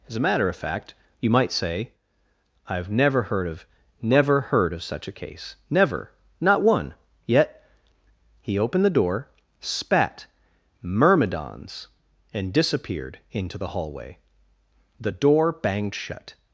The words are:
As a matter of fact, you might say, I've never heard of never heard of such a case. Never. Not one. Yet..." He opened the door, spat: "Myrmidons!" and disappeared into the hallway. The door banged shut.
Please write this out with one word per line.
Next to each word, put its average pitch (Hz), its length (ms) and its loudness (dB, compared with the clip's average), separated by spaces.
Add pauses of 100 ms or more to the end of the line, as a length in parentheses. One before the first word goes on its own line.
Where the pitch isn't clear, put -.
As 113 80 -14
a 110 40 -4
matter 139 300 0
of 85 60 -4
fact, 82 380 -8 (260)
you 117 100 0
might 120 220 4
say, 92 400 -6 (760)
I've 90 220 -6
never 127 340 2
heard 95 240 -2
of 80 180 -8 (360)
never 139 400 4
heard 92 320 2
of 82 100 -8
such - 240 -8
a - 40 -10
case. - 440 -14 (140)
Never. 143 420 2 (280)
Not 190 220 2
one. 160 340 2 (300)
Yet..." - 380 2 (800)
He 98 160 -2
opened 120 260 0
the 202 60 4
door, 110 400 0 (300)
spat: - 680 -2 (560)
"Myrmidons!" 90 1040 0 (460)
and 95 180 -4
disappeared 85 680 -2 (120)
into 95 260 -6
the 92 120 -6
hallway. 71 480 -8 (840)
The 104 120 -2
door 151 420 4
banged 104 420 -2
shut. - 420 -12 (180)